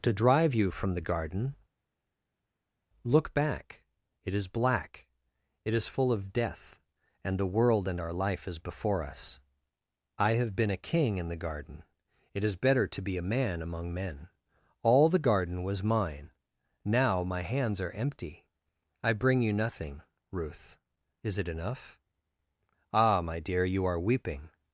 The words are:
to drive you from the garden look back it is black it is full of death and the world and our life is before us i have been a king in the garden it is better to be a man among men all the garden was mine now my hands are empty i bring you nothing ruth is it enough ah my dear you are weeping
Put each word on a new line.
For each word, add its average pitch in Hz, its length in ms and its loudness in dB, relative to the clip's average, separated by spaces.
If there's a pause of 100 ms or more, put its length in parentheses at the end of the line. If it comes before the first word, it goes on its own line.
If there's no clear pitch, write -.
to 117 120 2
drive 127 420 4
you 101 160 2
from 95 240 -4
the 85 120 -6
garden 90 480 -4 (1500)
look 139 300 2
back - 500 -2 (420)
it 95 100 -2
is 101 120 0
black 117 600 -2 (560)
it 110 100 -2
is 113 140 0
full 127 260 0
of 98 180 -4
death - 480 -4 (440)
and 95 160 0
the 98 80 0
world 107 400 2
and 87 120 -2
our 82 140 -6
life 95 340 -2
is 85 120 -6
before 98 440 -2
us - 380 -10 (760)
i 107 140 4
have 113 220 0
been 107 140 2
a 98 160 -4
king 131 320 2
in 85 120 -4
the 85 80 -4
garden 78 460 -8 (520)
it 98 80 0
is 104 120 0
better 127 340 2
to - 120 -6
be 92 160 -2
a 87 120 -2
man 104 340 -2
among 85 280 -4
men 85 380 -6 (540)
all 135 260 8
the 160 160 2
garden 90 380 2
was 95 200 -2
mine 87 460 0 (560)
now 104 380 2
my 90 180 -2
hands 104 400 -2
are 90 120 -4
empty 98 520 -6 (580)
i 117 100 0
bring 127 280 2
you 110 100 2
nothing 82 520 -4 (280)
ruth 80 460 -8 (460)
is 101 160 -2
it 85 100 -4
enough 85 500 -8 (960)
ah 107 300 4
my 82 160 -4
dear 90 260 0
you 92 200 0
are 87 140 0
weeping 85 520 -2 (220)